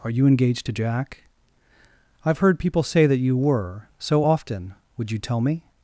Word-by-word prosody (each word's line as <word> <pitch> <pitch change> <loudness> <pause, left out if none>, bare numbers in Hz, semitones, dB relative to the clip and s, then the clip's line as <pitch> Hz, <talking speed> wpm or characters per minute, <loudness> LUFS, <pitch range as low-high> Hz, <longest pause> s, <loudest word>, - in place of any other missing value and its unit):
"Are 115 - -6
you 125 +4 +1
engaged 130 -3 +3
to 125 - -5
Jack? 115 +4 -5 1.0
I've 160 -1 0
heard 190 -4 +4
people 175 -2 0
say 160 -1 +4
that 135 -2 +2
you 130 0 0
were, 115 -7 -2
so 150 -1 +1
often. 115 - -2 0.2
Would 115 -2 -7
you 110 - -3
tell 120 +1 -4
me?" 155 +6 -2
130 Hz, 185 wpm, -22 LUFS, 115-150 Hz, 1.0 s, heard